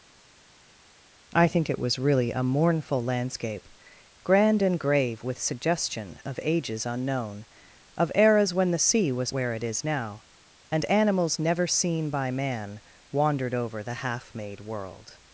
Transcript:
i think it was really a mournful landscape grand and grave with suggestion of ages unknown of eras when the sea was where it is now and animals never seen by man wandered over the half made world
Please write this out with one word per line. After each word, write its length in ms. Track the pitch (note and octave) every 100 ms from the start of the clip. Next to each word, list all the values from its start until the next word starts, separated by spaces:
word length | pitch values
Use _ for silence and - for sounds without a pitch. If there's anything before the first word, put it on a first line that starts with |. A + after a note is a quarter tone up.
| - - - - - - - - - - - - -
i 120 | E3+ E3+
think 220 | F3 D3
it 100 | -
was 200 | B2 A#2+
really 320 | C#3 C3+ A#2+
a 120 | B2+
mournful 600 | B2+ C#3 E3+ D#3+ - C3
landscape 680 | A#2+ B2 B2 - A2+ G#2 - - - - - _
grand 400 | - G3 G#3+ G#3+
and 160 | F#3+ F3
grave 440 | C#3+ C#3+ B2+ A2+
with 160 | B2 B2
suggestion 800 | - B2+ D#3 E3+ - - G2 D#2
of 140 | C#3 B2+
ages 440 | D#3 E3 C3+ A2 B2
unknown 580 | A#2+ C3 C3 A2 G#2 A2 - - - - -
of 140 | E3
eras 400 | - G#3+ G#3+ G3+
when 160 | F3 F#3
the 80 | E3+
sea 340 | - A3+ E3
was 200 | B2 B2+
where 220 | C3+ B2
it 100 | A2+
is 220 | A2+ A2
now 380 | D#3 D3 A2 G#2 - - - _ -
and 140 | D#3+ -
animals 520 | G3+ G#3+ F#3+ E3 -
never 280 | D#3+ E3+ F3
seen 420 | - F3 E3 D3+
by 220 | C#3 C3
man 500 | C3 C#3 A#2 G2+ G#2 - - -
wandered 440 | C#3 D3+ C#3+ B2+
over 280 | B2 A#2+ A2
the 120 | G#2+
half 360 | A#2+ C3 A#2+ -
made 260 | A#2 G#2 G2+
world 560 | G#2 A2 F#2+ - - - -